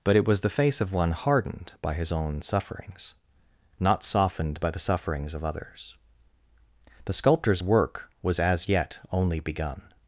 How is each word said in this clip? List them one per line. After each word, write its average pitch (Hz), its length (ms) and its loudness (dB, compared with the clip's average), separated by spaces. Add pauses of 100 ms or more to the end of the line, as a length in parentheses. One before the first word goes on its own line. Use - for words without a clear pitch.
But 101 120 4
it 104 100 6
was 104 160 2
the 107 80 0
face 143 320 0
of 95 100 -2
one 85 200 2
hardened 117 680 -2
by 80 120 -2
his 80 180 -2
own 78 300 -2
sufferings, - 720 -6 (680)
not 95 240 2
softened 90 560 0
by 85 120 0
the 90 80 -8
sufferings 76 540 -2
of 78 100 -6
others. - 520 -8 (1080)
The 101 80 -2
sculptor's 117 500 2
work 95 500 2 (120)
was 90 160 0
as 87 300 2
yet 90 320 -2 (100)
only 90 300 0
begun. 76 420 -6 (240)